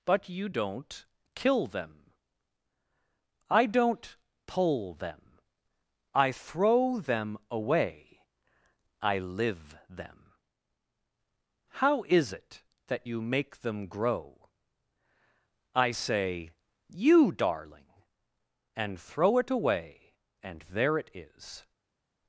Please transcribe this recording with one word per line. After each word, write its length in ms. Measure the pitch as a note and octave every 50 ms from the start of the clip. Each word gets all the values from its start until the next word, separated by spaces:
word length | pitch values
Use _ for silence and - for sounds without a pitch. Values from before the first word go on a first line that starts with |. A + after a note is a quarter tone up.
| _
"But 240 | - F#3 G3 - -
you 200 | F3 F#3 G3+
don't 580 | G#3 - A#2+ G#2+ G2 F#2+ A#2+ D3 _ - - - _ _ _ _ _ _
kill 320 | - - - C#4 A#3+ D3+
them." 460 | F#2+ G2+ F#2+ E2 D#2 D2+ D2 _ _ _ _ _ _ _ _ _ _ _ _ _ _ _ _ _ _ _ _ _ _ _ _ _ _ _ _ _ _
"I 160 | E3+ G#3+ B3+
don't 500 | A3 G3 B3 A#3+ A#3+ A3+ - - - - _ _ _ _ _ _
pull 460 | - - F#3 F#3 E3+ D3 A#2+ G2+ F#2 E2
them; 480 | D2+ F#2 E2+ D2+ D2+ _ _ _ _ _ _ _ _ _ _ _ _ _ _ _ _ _ _ -
I 160 | C3+ C#3 C3+
throw 680 | B2+ - - - - D#3+ G3 G#3+ A#3 B3 B3+ B3+ B3+ A3+
them 360 | E3 - A#2+ A2 G#2+ G#2+ G#2+ - _ _
away. 800 | A#2+ A2 G#2+ A2+ D#3 E3+ A#2+ F2 D#2+ D2+ C#2+ _ - _ _ _ _ _ _ _ _ _ _ _ _ _ _ _ _ _
I 180 | - G#2+ G2+ F#2+
live 580 | F#2 F2+ F2+ G2 A#2 A#2 G2 E2 D#2 D2 - - - _
them." 460 | F#2 F2 F2 - - - - _ _ _ _ _ _ _ _ _ _ _ _ _ _ _ _ _ _ _ _ _ _ _ _ _ _ _ _ _ - - C4
"How 200 | C#4+ D4 B3+ F3+
is 280 | C#3+ F3 F3 C#3+ G2+
it 320 | F#2+ - _ _ - - _ _ _ _ _
that 220 | - B2+ - _
you 160 | A#2+ A#2 A2+
make 400 | A2+ A#2 B2+ C#3 C#3+ _ - -
them 240 | - A#2 G#2+ G#2 G2+
grow?" 640 | F2 - G2+ A2 B2 A2+ F2 D2+ C#2+ C2 _ - _ _ _ _ _ _ _ _ _ _ _ _ _ _ _ _ _ _ _ _ _ _ _ _ _ _
"I 180 | B2+ B2+ A#2+
say, 640 | A#2 - - - A#2 G#2 F#2+ F#2 F2+ F2 E2 D#2+ _ _ _ _ _ _ _ _
'You 440 | - E3 G#3+ D4 E4+ E4+ D4 F#3+
darling!' 720 | B2 - A#2 F#2 E2 D#2 D#2 D2+ D2+ D#2 C#2+ _ _ _ _ _ _ _ _ _ _ _ _ _ _ _ _ _ _
and 260 | A2+ A2 G2+ F#2+ F2
throw 380 | - - - C#3+ E3 G3 A#3 B3
it 120 | B3 -
away 680 | C4 A#3+ E3 B2 G2+ F2 E2 D#2+ - - _ _ _ _ _ _ _ _
and 180 | - G2 E2+ D#2
there 360 | - - F2+ G#2 B2+ D3 D#3 D#3
it 120 | - - _
is." 520 | F#2 D#2 C#2+ _ - - - - - - _ _ _ _ _ _ _ _ _ _ _ _